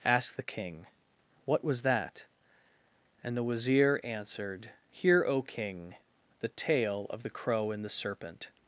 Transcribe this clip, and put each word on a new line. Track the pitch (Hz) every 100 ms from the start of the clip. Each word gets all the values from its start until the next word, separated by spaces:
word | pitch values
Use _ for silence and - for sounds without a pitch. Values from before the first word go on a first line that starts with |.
Asked | - 123 -
the | -
King | - - 92 80 95 _ _ _ _ _
"What | - 156
was | 156 123
that?"; | 131 120 80 - - _ _ _ _ _ _ _ _ _
and | 120 120
the |
Wazir | 120 117 123 135 139 143
answered, | 120 110 104 - 101 95 110 - _
"Hear, | - 180 180
O | - 135
King, | 127 - 104 92 87 - _ _ _ _
the | 113
tale | - - 147 107 101 101
of | 110
The | 117
Crow | - - 113 107
and | 104
the | 104
Serpent. | - 104 98 82 85 - _